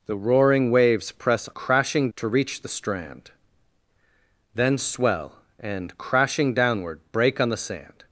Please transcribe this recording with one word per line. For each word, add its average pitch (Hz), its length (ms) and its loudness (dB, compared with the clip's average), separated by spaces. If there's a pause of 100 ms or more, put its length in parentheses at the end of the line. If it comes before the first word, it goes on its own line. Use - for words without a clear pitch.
The 107 80 -4
roaring 131 560 4
waves 120 400 4
press - 420 -2
crashing 135 640 0
To 113 100 -6
reach 131 360 -2
the - 80 -14
strand. 82 640 -8 (1200)
Then 131 220 2
swell, 101 560 -2 (260)
and, 95 380 -8
crashing 131 560 0
downward, 104 480 0 (100)
Break 127 300 2
on 123 80 0
the 110 80 -2
sand. 80 360 -12 (200)